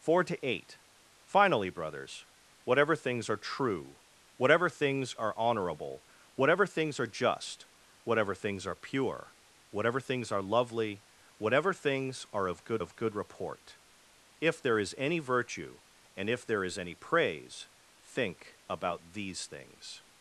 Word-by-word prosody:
Four 170 +4 +5
to - - -5
eight - - -3 0.4
Finally, 190 - +6
brothers, 75 -6 -9 0.4
whatever 145 +6 +6
things 125 -7 -3
are - - +1
true, 70 0 -3 0.4
whatever 155 +8 +7
things 135 -6 0
are 105 -1 -3
honorable, 110 - -1 0.3
whatever 175 +10 +6
things 155 -6 -2
are - - +2
just, - - -1 0.4
whatever 110 -3 +2
things 95 0 -5
are - - -3
pure, - - -4 0.3
whatever 115 +6 +1
things 125 -3 -3
are 100 - +1
lovely, 110 0 0 0.3
whatever 110 - +4
things 135 -6 -2
are 100 -3 0
of 90 -2 -6
good 115 -1 -2
of - - -7
good 110 -2 -2
report; 105 - -9 0.6
if 160 +1 +2
there 110 - +4
is 100 -3 -2
any 145 +6 +1
virtue, 125 - -2 0.4
and 95 +4 -3
if 125 +1 -1
there 110 -4 +1
is 90 +1 -4
any 90 -2 -7
praise, 65 0 0 0.3
think - - -5
about 85 0 -4
these 95 -4 -6
things. - - -14
115 Hz, 145 wpm, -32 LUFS, 100-140 Hz, 0.6 s, whatever